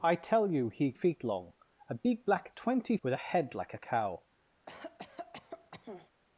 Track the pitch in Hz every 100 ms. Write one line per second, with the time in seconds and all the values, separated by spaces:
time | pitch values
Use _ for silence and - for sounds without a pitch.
0 | 170 175 - 226 208 151 117 - 143 -
1 | 180 160 120 98 87 _ _ _ - 123
2 | 247 233 - 190 - - - 262 - 214
3 | 127 127 - 180 135 104 90 - - 120
4 | 104 85 _ _ _ _ - - 330 -
5 | - - 339 - _ 349 _ - - 185
6 | - _ _